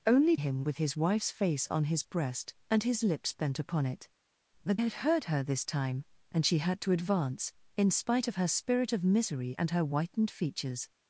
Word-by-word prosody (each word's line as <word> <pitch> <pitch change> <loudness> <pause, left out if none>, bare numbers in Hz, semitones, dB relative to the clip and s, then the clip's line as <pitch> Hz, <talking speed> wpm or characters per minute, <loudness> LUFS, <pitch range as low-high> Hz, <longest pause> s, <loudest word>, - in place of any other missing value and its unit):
Only 285 +8 +7
him 135 -2 -2
with 150 +1 -3
his 155 -2 0
wife's 190 +8 +2
face 165 -10 0
on 155 0 +1
his 155 0 0
breast, 135 -8 -4 0.2
and 220 -1 +4
his 240 -1 0
lips 170 -9 +1
bent 140 -3 -3
upon 150 -1 -1
it. 130 0 -6 0.6
But 205 +1 +1
had 230 -1 0
heard 325 +1 +3
her 145 -4 0
this 135 -1 -1
time, 135 -2 -2 0.3
and 160 -3 +1
she 165 -2 +4
had 180 +4 -1
to 185 - +2
advance, 175 -7 0 0.2
in 200 -2 +4
spite 240 +5 +2
of 220 - -7
her 180 -1 +1
spirit 245 +7 +1
of 190 -6 -1
misery 155 - +1
and 170 -1 -1
her 175 0 +2
whitened 165 +9 0
features. 135 -8 -4
170 Hz, 200 wpm, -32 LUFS, 145-215 Hz, 0.6 s, Only